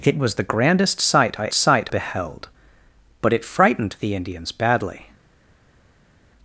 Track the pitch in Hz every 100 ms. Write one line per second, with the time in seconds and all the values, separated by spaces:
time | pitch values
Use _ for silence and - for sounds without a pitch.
0 | 147 151 123 - 101 107 139 185 190 -
1 | - 151 113 - 107 - - 127 98 101
2 | - 98 82 - - _ _ _ _ _
3 | _ _ 110 113 - - 196 240 98 -
4 | 110 98 92 82 85 - 117 120 98 -
5 | - - _ _ _ _ _ _ _ _
6 | _ _ _ _